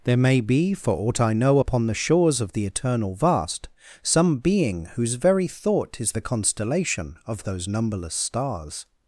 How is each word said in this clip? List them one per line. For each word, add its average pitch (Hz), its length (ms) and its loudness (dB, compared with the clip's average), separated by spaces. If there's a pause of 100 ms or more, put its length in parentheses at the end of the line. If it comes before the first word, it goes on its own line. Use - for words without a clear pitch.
There 123 140 2
may 127 240 4
be, 139 320 2
for 113 220 0
aught 107 260 -2
I 113 120 4
know, 135 260 4
upon 120 300 2
the 107 80 0
shores 160 460 2
of 101 120 -4
the 104 120 -2
eternal 107 500 -2
vast, 117 540 0 (320)
some 160 380 2
being 120 460 0 (100)
whose 120 200 -2
very 185 320 2
thought - 520 -2
is 113 140 -4
the - 80 -4
constellation 107 960 -4 (100)
of 104 160 -8
those 92 240 -6
numberless 104 480 -4
stars. 110 720 -6 (200)